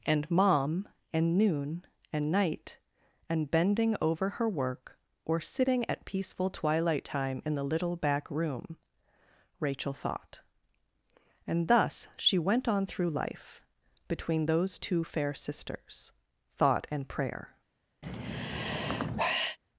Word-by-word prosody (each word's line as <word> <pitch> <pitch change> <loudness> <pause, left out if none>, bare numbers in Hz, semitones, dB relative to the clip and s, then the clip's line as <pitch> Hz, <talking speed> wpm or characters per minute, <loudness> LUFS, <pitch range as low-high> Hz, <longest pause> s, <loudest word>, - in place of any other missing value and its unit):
And 150 0 +2
mom, 175 -1 +4 0.3
and 165 +2 +3
noon, 165 -5 +2 0.3
and 150 0 0
night, 185 -4 0 0.5
and 160 -3 0
bending 205 +6 +4
over 160 +5 +1
her 230 +1 0
work, 130 -8 -3 0.3
or 165 +1 +1
sitting 255 - +1
at - - -3
peaceful 190 -1 -2
twilight 160 -2 +1
time 135 -2 -2
in 150 0 0
the 140 - -2
little 175 +4 -1
back 145 -3 0
room, 155 0 -3 0.8
Rachel 140 -1 -2
thought; - - -7 1.0
and 170 0 0
thus 235 -2 +4
she 190 - +6
went 200 +10 +2
on 200 -3 +3
through 175 -2 -1
life, 145 - -6 0.5
between 160 -2 0
those 165 +2 +2
two 170 -3 0
fair 145 -3 -2
sisters, - - -4 0.4
Thought - - +3
and 140 -2 -3
Prayer. - - -5
165 Hz, 120 wpm, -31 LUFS, 150-190 Hz, 1.0 s, she